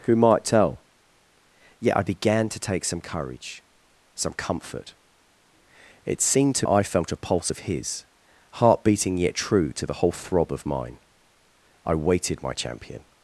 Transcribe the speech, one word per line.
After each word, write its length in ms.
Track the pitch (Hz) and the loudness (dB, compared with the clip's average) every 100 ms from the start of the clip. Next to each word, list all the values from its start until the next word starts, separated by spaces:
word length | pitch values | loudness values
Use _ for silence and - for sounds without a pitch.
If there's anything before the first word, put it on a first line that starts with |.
Who 100 | - | 4
might 280 | 113 117 104 | 6 6 6
tell? 400 | - 113 87 64 _ _ _ _ _ _ _ _ _ _ | 4 4 4 0 _ _ _ _ _ _ _ _ _ _
Yet 180 | 113 104 | 0 0
I 60 | |
began 460 | 101 92 110 110 110 | 0 0 2 2 0
to 100 | - | -4
take 260 | - 90 | -4 -4
some 160 | - 87 | -4 -6
courage, 640 | - 87 65 64 - - _ _ _ _ _ | -6 -8 -6 -10 -14 -18 _ _ _ _ _
some 180 | - - | -6 -6
comfort. 600 | - - 82 - - - _ _ _ _ _ _ _ _ _ - _ | -6 -6 -6 -6 -12 -14 _ _ _ _ _ _ _ _ _ -20 _
It 160 | - 92 | -8 -2
seemed 340 | - 135 139 | 0 2 2
to 120 | 127 - | 0 2
I 160 | 101 | 2
felt 300 | 98 92 80 | 2 -2 -2
a 40 | - | -6
pulse 340 | - 90 - | -2 -2 -2
of 100 | - | -8
his 460 | - 76 - - _ _ _ _ _ | -6 -6 -6 -12 _ _ _ _ _
heart 320 | - 117 - | 2 4 6
beating 320 | 110 104 98 90 | 4 2 0 0
yet 180 | 87 | -2
true 380 | - - 104 73 | -2 0 2 2
to 140 | - 73 | -4 -8
the 80 | |
whole 160 | 76 87 | 0 -2
throb 420 | - - 90 78 | -2 -2 0 0
of 120 | 69 | -2
mine. 340 | 73 69 60 60 _ _ _ _ _ _ _ _ | -4 -6 -6 -14 _ _ _ _ _ _ _ _
I 100 | - | -2
waited 480 | 82 78 92 - - | 0 2 0 0 -6
my 100 | 67 | -6
champion. 520 | - 58 58 - 58 - _ | -8 -8 -10 -14 -18 -18 _